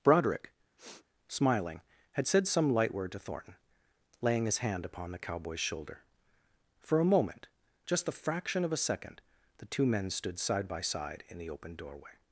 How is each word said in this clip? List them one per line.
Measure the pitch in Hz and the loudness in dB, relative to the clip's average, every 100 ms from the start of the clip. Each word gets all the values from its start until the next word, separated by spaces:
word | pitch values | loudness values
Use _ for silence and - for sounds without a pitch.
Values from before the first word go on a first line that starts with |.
Broderick, | - 165 117 - - _ _ _ - - _ _ _ | 10 8 6 -2 -8 _ _ _ -20 -20 _ _ _
smiling, | - 135 113 85 80 _ _ _ | 2 4 4 0 -8 _ _ _
had | - 131 | -4 4
said | 196 190 | 2 4
some | 175 151 | 2 4
light | 113 113 | 4 2
word | 98 92 | 0 -6
to | 101 | -8
Thornton, | - 78 - - _ _ _ _ _ _ | -8 -10 -10 -20 _ _ _ _ _ _
laying | 120 117 | 0 2
his | 113 - | 0 0
hand | 113 92 | -2 -4
upon | 87 - 87 | -6 -8 -8
the | 87 | -8
cowboy's | - 85 82 80 | -6 -6 -6 -4
shoulder. | - 80 73 - _ _ _ _ _ _ _ _ | -4 -6 -10 -16 _ _ _ _ _ _ _ _
For | - 156 | 0 2
a | 175 | 6
moment, | 196 95 - - _ _ _ - | 4 2 -6 -20 _ _ _ -2
just | 175 - | -2 -2
the | - | -4
fraction | - 165 - 185 | -4 -4 -4 -2
of | 170 | -2
a | 156 | -2
second | - 104 - - _ _ _ _ | -2 -4 -6 -18 _ _ _ _
the | 107 | -8
two | - 131 | 0 2
men | 110 95 | 2 0
stood | - 98 87 | -4 -6 -6
side | - 101 98 | -2 -2 0
by | 85 | -4
side | 87 - 73 78 - | -4 -4 -6 -10 -12
in | 87 | -10
the | 82 | -10
open | 73 82 80 | -10 -10 -12
doorway. | 73 71 69 - _ | -12 -14 -18 -20 _